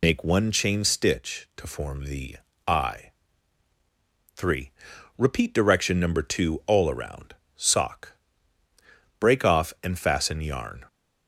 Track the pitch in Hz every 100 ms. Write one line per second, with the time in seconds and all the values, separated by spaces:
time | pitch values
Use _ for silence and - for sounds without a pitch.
0 | 85 80 80 92 110 101 104 101 101 -
1 | 101 - - - - - - - 76 69
2 | 69 69 65 - _ _ - 82 64 -
3 | - _ _ _ _ _ _ _ _ _
4 | _ _ _ - 90 69 64 _ - -
5 | - - 127 - 233 - 101 90 - 90
6 | 87 80 - - 85 76 - 104 80 62
7 | 52 - - - _ _ - - 65 -
8 | - _ _ _ _ _ _ _ _ _
9 | _ _ 110 131 104 80 80 - 90 90
10 | 85 69 - 78 78 65 53 50 - _
11 | _ _